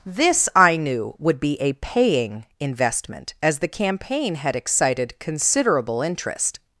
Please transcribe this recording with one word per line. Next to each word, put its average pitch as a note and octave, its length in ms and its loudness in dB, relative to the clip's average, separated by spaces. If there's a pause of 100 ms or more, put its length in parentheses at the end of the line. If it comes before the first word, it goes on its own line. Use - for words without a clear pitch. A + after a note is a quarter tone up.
This C4+ 500 2
I F3 220 8
knew C3 420 -2
would D3+ 200 2
be D3 220 -2
a C#3 120 2
paying B2 760 0 (120)
investment C3 840 -2
as D3+ 160 0
the F3 80 -2
campaign G3+ 680 -4
had C#3 220 -4
excited B2+ 640 0
considerable D3+ 800 0
interest. - 580 -4 (200)